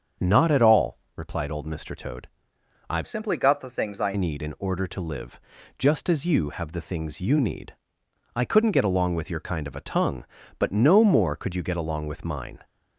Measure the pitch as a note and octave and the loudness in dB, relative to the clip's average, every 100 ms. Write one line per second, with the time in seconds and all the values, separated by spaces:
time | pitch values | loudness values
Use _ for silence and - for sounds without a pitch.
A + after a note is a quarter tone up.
0 | _ _ F2+ A2 D#3+ C#3+ A2+ G#2+ A#1+ - | _ _ 2 4 4 4 6 6 2 -8
1 | _ - D#2 D#2+ D2 D2+ D2 D#2 - D2 | _ -14 -8 -6 -4 -6 -6 -8 -8 -10
2 | C#2 B1+ - _ _ _ _ _ _ E2 | -8 -10 -14 _ _ _ _ _ _ -6
3 | - G#3+ G#3+ D#3+ C3 C#3+ B2+ - A2 G2+ | -4 -6 -4 2 2 2 -2 -4 -6 -2
4 | G2+ G2+ F2 C#2+ D2+ - F#2+ F2+ F#2 - | -2 0 -2 -2 -6 -6 -4 -2 -4 -4
5 | E2+ C#2 A#1 - _ - - _ C3+ D3+ | -4 -6 -8 -16 _ -20 -20 _ 0 0
6 | - D#3 D#3+ C3 D2 - D#2+ E2+ - E2+ | 0 -2 2 0 0 -4 -6 -6 -6 -6
7 | D#2+ C#2+ F#2+ D3+ A2 G#1 - - _ _ | -6 -4 0 2 0 -4 -12 -20 _ _
8 | _ _ _ A#2+ B2 A3 A3 D#3 G#2 F#2 | _ _ _ -6 2 2 4 2 2 2
9 | F2+ E2+ D#2 D#2+ - E2 C#2+ C2+ - F3 | 2 0 -2 -6 -4 -4 -4 -8 -4 -2
10 | D#3+ C2 - - - - - G#2 B2+ G3+ | -2 -4 -12 -20 -20 -4 -2 4 6 6
11 | A3 C3+ E2+ D2+ G2 F2+ E2+ E2+ D#2+ D#2 | 6 4 2 -2 -4 -4 -2 -4 -2 -4
12 | D2+ D2 E2 D2 A1+ A1+ - _ _ | -4 -6 -6 -6 -8 -14 -20 _ _